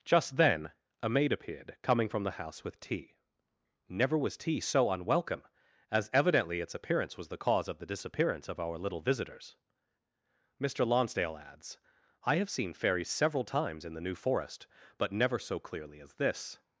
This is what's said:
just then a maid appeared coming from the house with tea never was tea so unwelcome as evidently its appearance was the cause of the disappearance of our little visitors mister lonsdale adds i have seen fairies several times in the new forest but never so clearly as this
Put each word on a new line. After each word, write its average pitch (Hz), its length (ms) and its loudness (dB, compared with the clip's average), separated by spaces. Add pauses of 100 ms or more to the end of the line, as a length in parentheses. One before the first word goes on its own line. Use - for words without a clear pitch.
just 156 340 4
then 113 340 4 (300)
a 113 80 0
maid 135 220 4
appeared - 500 -4
coming 117 280 2
from 104 140 -2
the 98 140 -2
house 80 260 -10
with - 160 -8
tea - 360 -8 (720)
never 127 300 0
was 127 200 -2
tea 160 220 -2
so 127 300 2
unwelcome 92 540 0 (460)
as 110 240 0
evidently 131 480 2
its - 140 -8
appearance 139 420 -2
was 85 100 -10
the 87 100 -8
cause 101 300 2
of 82 120 -6
the 85 60 -10
disappearance 98 640 -2
of 90 120 -6
our 82 180 -4
little 90 240 -4
visitors - 560 -2 (1000)
mister 135 260 0
lonsdale 110 520 2
adds 73 420 -18 (440)
i 131 120 2
have 196 140 -2
seen 92 240 -4
fairies 90 360 0
several 147 340 0
times 104 400 -4
in 82 100 -8
the 80 80 -6
new 90 140 -2
forest 98 520 -2 (300)
but 101 140 0
never 120 260 2
so 95 220 -4
clearly 76 400 -10
as 71 160 -20
this - 440 -2 (220)